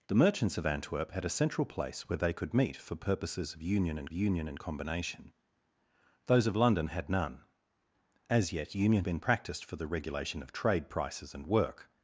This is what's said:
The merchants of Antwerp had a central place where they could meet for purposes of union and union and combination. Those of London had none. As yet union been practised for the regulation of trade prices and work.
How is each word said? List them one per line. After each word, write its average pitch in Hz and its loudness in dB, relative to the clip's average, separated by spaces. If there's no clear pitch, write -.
The 98 0
merchants 131 4
of 76 -4
Antwerp 76 -2
had 90 -4
a 87 0
central 151 0
place - -8
where 85 0
they 87 2
could 90 -4
meet 120 2
for - -8
purposes 92 -2
of 78 -14
union 87 0
and 71 -8
union 90 0
and 71 -8
combination. 78 -6
Those 123 6
of 101 0
London 107 4
had 82 -6
none. 78 0
As 117 2
yet 78 -6
union 101 4
been 85 0
practised - -2
for - -10
the 78 -6
regulation 73 -4
of 69 -14
trade 95 0
prices - -6
and 71 -12
work. 101 0